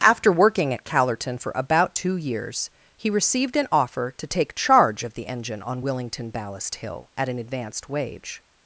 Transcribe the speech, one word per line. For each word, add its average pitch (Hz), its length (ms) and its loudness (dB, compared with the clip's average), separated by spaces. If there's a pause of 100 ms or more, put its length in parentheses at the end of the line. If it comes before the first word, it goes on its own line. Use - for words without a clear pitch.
After 220 280 6
working 170 420 4
at 117 100 -6
Callerton 127 560 0
for - 140 -6
about 160 420 2
two 185 220 -2
years, 113 560 -6 (240)
he - 140 -4
received 254 480 0
an 285 120 0
offer 127 440 0
to - 140 -12
take - 280 -2
charge 151 480 4
of 117 120 -10
the 120 120 -8
engine 117 340 -8
on 123 220 -6
Willington 123 500 -6
Ballast 101 440 -8
Hill 90 420 -10
at 131 120 -2
an 123 100 -4
advanced 117 500 -10
wage. 135 540 -8 (220)